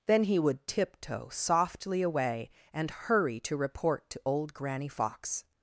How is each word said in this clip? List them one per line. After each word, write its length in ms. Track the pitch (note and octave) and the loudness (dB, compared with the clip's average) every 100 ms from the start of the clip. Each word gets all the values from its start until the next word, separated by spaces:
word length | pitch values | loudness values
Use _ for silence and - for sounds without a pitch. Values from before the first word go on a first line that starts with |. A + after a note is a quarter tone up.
| - | 4
Then 160 | A3 | 4
he 160 | G3+ F#3+ | 6 4
would 260 | D3+ C3+ | 4 0
tiptoe 640 | - - F#3 _ - A2 A#2+ | -4 -2 -2 _ -8 -8 -8
softly 720 | - - E3+ F3 - F#3+ F#3 | -6 2 2 2 -4 -4 0
away 480 | F3 D3+ B2+ A#2 - - _ | 0 2 0 -2 -8 -16 _
and 160 | D3+ D#3+ | -4 -4
hurry 500 | - - A3 D3+ A2+ | -6 2 2 2 -2
to 160 | - D3 | -4 -2
report 520 | C#3 - E3 C#3+ _ | -2 0 0 0 _
to 120 | - | -6
old 300 | C3+ C#3+ D3+ | -2 -2 -4
Granny 340 | - C#3 C3+ C#3+ | -6 -6 -4 -6
Fox. 560 | - E3 - - - _ _ | -2 -2 -2 -10 -10 _ _